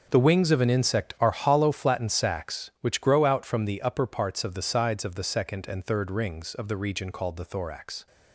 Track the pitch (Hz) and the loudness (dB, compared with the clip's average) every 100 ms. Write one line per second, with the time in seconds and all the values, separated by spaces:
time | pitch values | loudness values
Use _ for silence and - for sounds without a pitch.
0 | _ 135 139 180 170 147 123 127 123 110 | _ 4 6 6 4 4 4 4 2 0
1 | - - 113 - - 147 151 139 139 123 | -2 0 0 2 2 4 4 2 0 0
2 | 113 - 107 82 - - - _ 120 - | -2 0 0 -2 -8 -12 -12 _ -4 0
3 | - 143 147 135 - 117 104 101 123 - | 4 6 6 2 0 -2 0 -2 -2 -2
4 | 127 - 98 - 107 90 - 120 117 107 | -4 -2 -4 -2 -6 -6 -2 0 0 -2
5 | 101 92 92 - 98 98 - 92 - 107 | -4 -6 -4 -2 -4 -8 -6 -8 -2 -2
6 | 95 98 107 80 - - 107 101 101 95 | 0 -2 -4 -6 -10 -10 -6 -4 -2 -4
7 | 95 - 90 85 85 98 85 71 - - | -6 -4 -6 -4 -8 -6 -6 -8 -14 -16
8 | - _ _ | -16 _ _